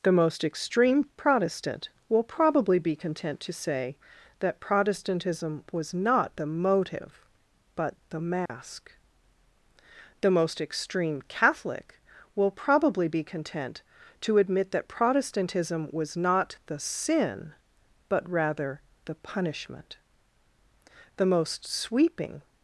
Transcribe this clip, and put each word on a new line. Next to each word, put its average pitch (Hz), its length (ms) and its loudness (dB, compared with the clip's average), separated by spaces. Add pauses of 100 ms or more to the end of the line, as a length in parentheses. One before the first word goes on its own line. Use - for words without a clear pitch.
The 190 80 6
most 165 320 4
extreme 254 640 2 (100)
Protestant 180 720 0 (180)
will 226 160 2
probably 269 560 4
be 160 160 -2
content 156 460 -6
to - 100 -10
say 135 460 -4 (420)
that 180 220 -2
Protestantism 180 1080 -2
was 165 220 -4
not 196 420 0
the 156 100 -4
motive, 180 800 -2 (500)
but 160 200 -2 (120)
the 160 140 -6
mask. 170 680 -6 (1300)
The 202 80 4
most 165 320 2
extreme 156 600 -4
Catholic - 760 -2 (340)
will 196 180 2
probably 277 580 2
be 160 140 -2
content - 580 -8 (400)
to 214 160 4
admit 190 340 2
that - 160 -2
Protestantism 185 1040 0
was 156 240 -4
not 180 400 0 (120)
the 147 120 -8
sin, 160 720 -2 (540)
but 185 220 -2
rather 151 520 -2 (240)
the 160 100 -8
punishment. - 840 -8 (1200)
The 190 80 4
most 175 420 0
sweeping - 760 0 (220)